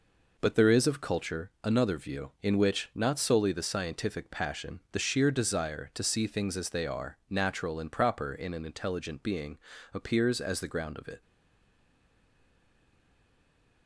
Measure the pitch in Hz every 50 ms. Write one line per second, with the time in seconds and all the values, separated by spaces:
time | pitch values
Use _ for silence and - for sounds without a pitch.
0 | _ _ _ _ _ _ _ _ - 104 - - 110 110 113 123 131 151 139 143
1 | - - 90 82 - - 85 82 82 - _ _ - 110 113 123 127 104 85 71
2 | - 73 69 69 69 67 _ _ - 101 101 101 101 98 98 - - - _ -
3 | 110 127 143 - - - 127 110 104 98 87 78 - - - 98 92 85 80 -
4 | - 85 - 87 - _ - - 85 73 71 - - 71 80 85 _ _ - 80
5 | - - - 135 135 143 139 135 113 104 101 90 80 78 76 76 78 - _ -
6 | 101 - - 113 110 104 - 107 101 98 90 92 87 - - 87 82 71 67 67
7 | 67 65 - _ _ _ 95 98 98 95 - - - 85 78 80 80 78 - -
8 | 120 120 110 - 73 69 69 71 80 90 87 82 80 80 - - - 98 90 87
9 | 78 80 78 - _ 107 98 82 73 73 80 - _ - - - - - - 98
10 | _ - 117 113 117 120 123 - 71 - 92 - 95 80 - 82 80 78 76 -
11 | - - - - _ _ _ _ _ _ _ _ _ _ _ _ _ _ _ _
12 | _ _ _ _ _ _ _ _ _ _ _ _ _ _ _ _ _ _ _ _
13 | _ _ _ _ _ _ _ _ _ _ _ _ _ _ _ _ _